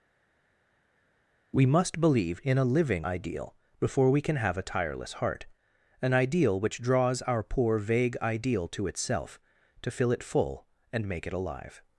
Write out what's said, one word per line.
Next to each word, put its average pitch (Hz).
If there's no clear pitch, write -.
We 131
must 160
believe 117
in 131
a 131
living 123
ideal, 85
before 131
we 143
can 156
have 104
a 92
tireless 71
heart; -
an 127
ideal 131
which 107
draws 127
our 117
poor 113
vague 117
ideal 113
to -
itself, -
to -
fill 123
it -
full 71
and 107
make 87
it 85
alive." 90